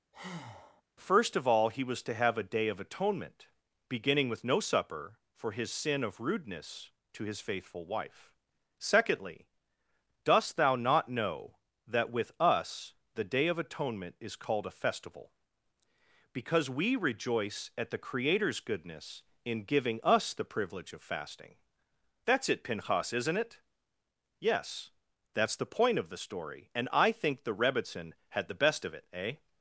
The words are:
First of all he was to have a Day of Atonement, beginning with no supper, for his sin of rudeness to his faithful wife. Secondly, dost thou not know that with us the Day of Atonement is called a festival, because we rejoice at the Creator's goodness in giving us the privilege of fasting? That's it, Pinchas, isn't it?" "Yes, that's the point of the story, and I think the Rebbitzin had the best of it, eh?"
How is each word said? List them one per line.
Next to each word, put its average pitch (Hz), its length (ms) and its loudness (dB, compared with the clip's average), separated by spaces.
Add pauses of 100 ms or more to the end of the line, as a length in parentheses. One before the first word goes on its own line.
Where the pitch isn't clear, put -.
(1000)
First 214 380 4
of 135 100 0
all 113 220 6
he 131 160 -2
was 123 180 -4
to 120 120 -4
have 117 220 4
a 101 120 -4
Day 110 180 2
of 101 140 -2
Atonement, 175 680 -4 (420)
beginning 131 400 2
with 110 140 -6
no 135 160 2
supper, 87 600 -2 (140)
for 110 200 -6
his 113 180 -4
sin 143 320 -2
of 101 160 -4
rudeness 120 720 -6 (220)
to - 100 -10
his 104 180 -6
faithful 90 460 -6
wife. - 480 -8 (460)
Secondly, 156 640 2 (800)
dost 185 320 4
thou 139 180 6
not 127 340 2
know 101 500 -2 (280)
that 117 240 0
with 120 280 -2
us 127 560 2 (180)
the 110 100 -4
Day 127 220 0
of 170 140 0
Atonement 113 600 -6
is 110 160 -10
called 104 300 -2
a - 60 -6
festival, - 600 -6 (1000)
because 151 340 2
we 165 280 0
rejoice 117 840 -2
at 117 140 -4
the 113 80 -4
Creator's 147 600 0
goodness 82 600 -8 (240)
in 113 200 -4
giving 123 380 2
us 208 300 4
the - 120 -4
privilege 95 480 -4
of 78 100 -16
fasting? - 540 -10 (680)
That's 262 240 2
it, 123 140 0
Pinchas, 98 500 -2
isn't 127 240 0
it?" - 240 -6 (800)
"Yes, - 500 -2 (460)
that's 110 220 2
the 123 120 -4
point 226 300 4
of 90 100 -4
the 92 80 -10
story, 78 560 -10
and 123 180 -2
I 185 200 6
think 147 320 -2
the 113 100 -2
Rebbitzin 104 640 0 (140)
had 98 180 -2
the 92 140 -6
best 147 220 2
of 82 120 -6
it, - 180 -16
eh?" 90 220 -4 (260)